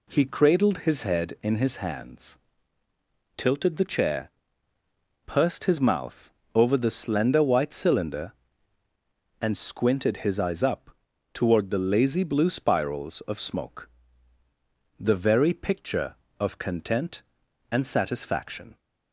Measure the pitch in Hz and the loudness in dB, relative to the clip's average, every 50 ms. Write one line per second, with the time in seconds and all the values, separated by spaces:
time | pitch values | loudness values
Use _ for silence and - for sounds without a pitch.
0 | _ _ - 147 135 - - - 147 147 170 175 202 208 185 - - 165 151 131 | _ _ 0 0 0 0 2 4 4 6 6 4 4 2 0 0 -2 -2 -2 0
1 | - 104 87 85 85 82 - _ - 107 110 107 127 131 - - 98 87 73 65 | 0 0 0 0 -2 -4 -8 _ -2 -2 0 0 0 -2 -2 -2 -4 -6 -6 -8
2 | 57 62 64 - - - - _ _ _ _ _ _ _ _ _ _ _ _ _ | -10 -16 -16 -16 -16 -16 -16 _ _ _ _ _ _ _ _ _ _ _ _ _
3 | _ _ _ _ _ _ _ - - 127 139 143 - 180 156 160 190 - - - | _ _ _ _ _ _ _ -2 0 0 0 2 0 -2 0 0 -4 -2 0 0
4 | 101 80 73 67 67 - _ _ _ _ _ _ _ _ _ _ _ _ _ _ | 0 0 0 -4 -6 -10 _ _ _ _ _ _ _ _ _ _ _ _ _ _
5 | _ _ _ _ _ - - 143 160 175 - - - - 175 147 135 117 90 71 | _ _ _ _ _ -2 2 2 2 2 0 -2 0 0 2 4 2 2 2 0
6 | 64 60 - - - - _ _ _ _ _ 113 117 123 135 131 117 113 - - | -4 -10 -14 -16 -20 -20 _ _ _ _ _ 4 4 4 4 2 2 0 -2 -2
7 | - - 107 104 110 123 135 156 151 135 123 123 147 - - - - 185 147 104 | -4 -2 0 2 2 4 4 4 4 4 2 2 2 0 -6 0 2 2 2 2
8 | 85 78 69 73 82 - _ _ _ _ _ _ _ _ _ _ _ _ _ _ | 0 -2 -6 -8 -8 -10 _ _ _ _ _ _ _ _ _ _ _ _ _ _
9 | _ _ _ _ _ _ _ _ - 110 104 - - - - - 120 120 131 135 | _ _ _ _ _ _ _ _ -2 -2 0 -2 -2 -4 -2 0 2 2 2 2
10 | - 123 101 - - 104 95 104 92 87 85 80 127 139 - - _ - _ _ | 0 -2 -2 0 -2 -2 0 0 -2 -2 0 0 0 -2 -2 -4 _ -20 _ _
11 | _ _ _ _ _ _ _ - 120 113 113 110 101 95 101 95 92 95 101 107 | _ _ _ _ _ _ _ -2 4 4 4 4 4 0 -2 -2 0 2 2 2
12 | 127 135 135 180 190 151 143 143 160 180 - - _ - 95 82 76 71 71 73 | 2 2 0 -2 -2 0 0 0 0 0 -2 0 _ 2 2 2 2 -2 -4 -6
13 | 71 78 - - - - 107 - - - - 85 67 - _ - - _ _ _ | -8 -10 -12 -12 -8 -8 -6 -6 -6 -6 -6 -6 -6 -8 _ -20 -20 _ _ _
14 | _ _ _ _ _ _ _ _ _ _ _ _ _ _ _ _ _ _ _ _ | _ _ _ _ _ _ _ _ _ _ _ _ _ _ _ _ _ _ _ _
15 | - 107 104 92 87 107 110 120 143 165 175 - - - 190 _ _ - - 87 | 0 0 0 2 4 4 4 4 4 2 0 -2 -4 -6 -6 _ _ -4 -4 -4
16 | 71 65 - _ _ _ _ _ 104 98 - _ - 101 90 85 - - 113 120 | -4 -4 -8 _ _ _ _ _ -4 -4 -4 _ -8 -6 -6 -6 -4 -2 -2 -2
17 | 160 175 - - _ _ _ _ _ _ _ _ _ _ 113 123 135 - - 120 | -2 -6 -12 -16 _ _ _ _ _ _ _ _ _ _ -4 -2 -2 0 0 -2
18 | 95 - 120 - - - - 71 - - - - - - - _ _ _ _ _ | 0 0 -4 -8 -4 -4 -4 -6 -4 -10 -14 -14 -14 -18 -20 _ _ _ _ _
19 | _ _ | _ _